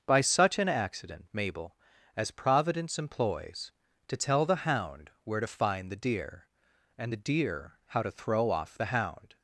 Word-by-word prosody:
"By 135 0 +8
such 180 +9 +6
an 200 -2 +2
accident, 95 - -3
Mabel, 95 -5 -5 0.4
as - - -1
Providence 160 +5 +2
employs 150 -3 -3 0.4
to - - -4
tell 140 +3 +3
the 185 -2 +1
hound 80 - -2
where 110 0 -2
to 115 - -2
find 95 -3 -2
the 100 - -8
deer 120 -1 -4 0.5
and 115 0 -5
the 115 - -3
deer 140 +8 -2
how - - -1
to - - -4
throw 110 0 +1
off 80 - -3
the - - -2
hound. - - -2
115 Hz, 165 wpm, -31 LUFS, 100-155 Hz, 0.5 s, By